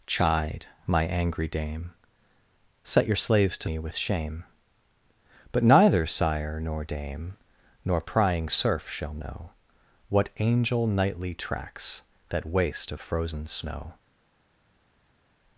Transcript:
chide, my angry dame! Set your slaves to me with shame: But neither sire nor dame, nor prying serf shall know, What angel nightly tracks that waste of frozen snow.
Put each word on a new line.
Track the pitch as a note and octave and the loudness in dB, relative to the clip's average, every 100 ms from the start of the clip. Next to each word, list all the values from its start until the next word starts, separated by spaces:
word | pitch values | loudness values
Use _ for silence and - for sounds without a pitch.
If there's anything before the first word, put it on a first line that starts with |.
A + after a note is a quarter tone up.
chide, | - - E2+ D#2+ D#2 D#2+ - - | -6 2 4 2 0 -6 -12 -12
my | - E2+ | 0 2
angry | E2 F2 E2+ - D#2+ | 2 0 0 0 -4
dame! | D#2+ D#2 D#2 F2 _ _ _ _ _ _ _ _ _ | -2 -4 -6 -10 _ _ _ _ _ _ _ _ _
Set | - - A2 | 2 2 2
your | |
slaves | G#2 - G#2+ G2 - | 0 4 4 4 0
to | |
me | - D#2+ | -4 -4
with | D#2 - | -6 -6
shame: | - F2+ D#2 D#2+ - _ _ _ _ _ _ _ _ - - | -2 -2 -4 -8 -14 _ _ _ _ _ _ _ _ -20 -4
But | B2 | 2
neither | A#2 D3 G#3 G2+ D#2 | 8 8 8 4 2
sire | - E2 D2+ D2+ D#2 | 2 2 0 -4 -4
nor | D#2+ D#2 | -4 -4
dame, | D2+ D2 C#2+ C#2 F2 F#2+ _ _ _ _ | -6 -6 -6 -8 -10 -12 _ _ _ _
nor | - E2+ | -2 -2
prying | - A2+ G2 E2+ D#2+ | 0 2 2 2 0
serf | - A#2 D#2+ - | 2 2 -2 -4
shall | - D2 | -8 -8
know, | D2+ F2+ - E2 _ _ _ _ _ _ | -6 -8 -10 -14 _ _ _ _ _ _
What | G2+ G2+ - | 0 0 0
angel | A2 A#2+ A#2+ A#2+ A2+ | 2 2 2 0 2
nightly | G2 G2 F2+ F2+ | 2 0 0 -6
tracks | E2+ - - - - - - _ _ _ | -6 -6 -6 -6 -8 -8 -8 _ _ _
that | E2 D#2+ | -4 0
waste | F2+ E2+ - - | 0 0 -2 -6
of | D2 | -8
frozen | - E2 E2 D#2 D2+ | -4 -4 -2 -6 -4
snow. | - D#2 D2 D#2+ - _ _ _ _ _ _ _ _ _ _ _ _ _ _ _ | -6 -6 -10 -12 -16 _ _ _ _ _ _ _ _ _ _ _ _ _ _ _